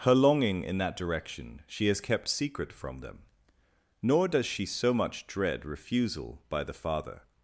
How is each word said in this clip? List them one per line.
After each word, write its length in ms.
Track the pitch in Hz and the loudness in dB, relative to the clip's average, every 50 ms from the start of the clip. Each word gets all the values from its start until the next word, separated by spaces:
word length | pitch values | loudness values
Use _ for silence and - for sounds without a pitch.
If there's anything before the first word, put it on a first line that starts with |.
Her 140 | - 131 127 | 6 6 6
longing 480 | 131 135 143 147 147 131 104 95 90 - | 8 8 6 6 6 2 2 0 -2 -2
in 160 | - 95 95 | -4 -2 -2
that 180 | 95 87 - | -2 -2 -2
direction 640 | - 92 85 82 78 - - - - 64 58 57 - - | -4 -2 -2 -2 -2 -4 -8 -14 -14 -14 -14 -16 -18 -18
she 180 | _ - - 107 | _ -4 0 2
has 160 | 104 101 - | 2 2 2
kept 260 | - - 113 101 - | 2 0 0 0 0
secret 460 | - - - 143 147 - - 80 71 | -4 -4 -2 -4 -4 -4 -6 -8 -8
from 280 | - - - 67 65 65 | -8 -12 -12 -12 -10 -10
them. 240 | 62 52 50 50 - _ _ _ _ _ _ _ _ _ _ _ _ _ _ _ | -14 -14 -16 -18 -20 _ _ _ _ _ _ _ _ _ _ _ _ _ _ _
Nor 260 | - 117 143 165 185 180 | 2 4 4 4 4 2
does 180 | 160 139 113 | 2 0 0
she 180 | - - - 98 | 0 -4 -6 -6
so 300 | - - - - 123 123 | -6 -4 0 2 2 2
much 320 | 113 95 - - - - | 2 0 -2 -4 -10 -14
dread 400 | - - 95 98 87 69 60 - | -10 -4 -2 0 0 0 -2 -6
refusal 720 | 76 73 - - - 120 123 123 107 - 78 62 58 62 65 _ _ | -10 -10 -10 -6 -2 0 0 0 0 -4 -8 -10 -10 -14 -16 _ _
by 160 | 78 73 71 | -4 -4 -4
the 80 | 71 | -6
father. 480 | - - - 82 78 76 76 - 50 50 _ _ _ _ | -10 -8 -4 -2 -2 -2 -4 -8 -14 -16 _ _ _ _